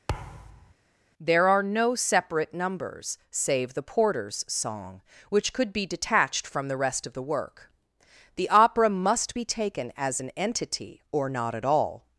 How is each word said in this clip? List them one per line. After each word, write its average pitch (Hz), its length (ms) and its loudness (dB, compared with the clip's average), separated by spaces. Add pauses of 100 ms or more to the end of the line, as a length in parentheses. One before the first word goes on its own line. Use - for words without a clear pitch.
(1200)
There 170 280 6
are 196 140 6
no 226 340 0
separate 175 560 0
numbers, 170 640 -6 (120)
save 127 420 0
the 147 100 -4
Porter's 147 640 0
song, 98 540 -6 (280)
which 202 240 0
could 233 180 0
be 202 140 -2
detached - 640 0
from 139 200 -4
the 135 100 -2
rest 131 280 -2
of 120 80 -12
the 131 80 -6
work. - 500 -6 (640)
The 185 140 -2
opera 220 400 6
must 196 460 0
be 240 100 -4
taken 196 540 -4
as 135 240 -2
an 131 160 -6
entity - 760 -6
or 139 180 0
not 117 280 -2
at 113 100 -6
all. 127 400 2 (140)